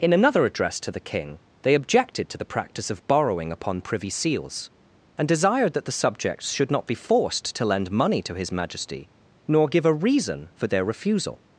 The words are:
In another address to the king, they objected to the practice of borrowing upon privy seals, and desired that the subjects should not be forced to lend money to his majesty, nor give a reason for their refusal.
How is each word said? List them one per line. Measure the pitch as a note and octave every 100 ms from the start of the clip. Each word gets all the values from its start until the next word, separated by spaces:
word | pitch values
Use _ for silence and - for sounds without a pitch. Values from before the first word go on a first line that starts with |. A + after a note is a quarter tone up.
In | E3+
another | F3 B3+ G#3+
address | A#2+ - F2+ -
to | -
the | F2+
king, | - F#2+ D2 D2 _ _
they | C3
objected | D3 C3+ A#3 B3+ - F2
to | -
the | -
practice | A2+ - - -
of | G2+ -
borrowing | C#3 C#3 F2+ E2
upon | E2 - F2+
privy | - G#2+ G2
seals, | - E3 A#2+ C2+ - - _ _ _ _ -
and | D3
desired | E3 G3 B3+ G#3+
that | C#3+
the | -
subjects | - A#2+ G#2+ F#2+ - -
should | - C3+
not | C#3 -
be |
forced | A#2 - A#3 A2 - -
to | - A2
lend | G2 F#2
money | G#2 E3+ D#3
to | -
his | F#2 F2
majesty, | F2+ E2+ - - C#2 - _ _ _ -
nor | D#3 D3+
give | E3
a | D#3+
reason | D#3 G3+ C#4 B2+ C#2+ D#2 _
for | G#2+
their | G2 F#2+
refusal. | A2 G3+ G#3+ - A#1 _